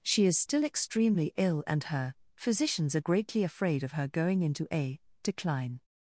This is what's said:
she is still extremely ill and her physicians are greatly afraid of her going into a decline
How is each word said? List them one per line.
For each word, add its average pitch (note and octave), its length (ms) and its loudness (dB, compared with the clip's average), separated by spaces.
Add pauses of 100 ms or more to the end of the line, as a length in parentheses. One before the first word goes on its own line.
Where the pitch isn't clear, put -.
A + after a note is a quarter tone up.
she - 220 4
is F3+ 120 4
still D4 260 0
extremely A3 720 0
ill F3 300 2
and D3+ 180 0
her C3 300 -4 (200)
physicians F#3+ 600 0
are D#3+ 60 2
greatly G3+ 440 0
afraid D#3+ 400 0
of C3 80 -6
her C#3+ 160 -2
going F3 360 0
into D3+ 280 0
a C#3 260 -2 (260)
decline C3 580 -2 (220)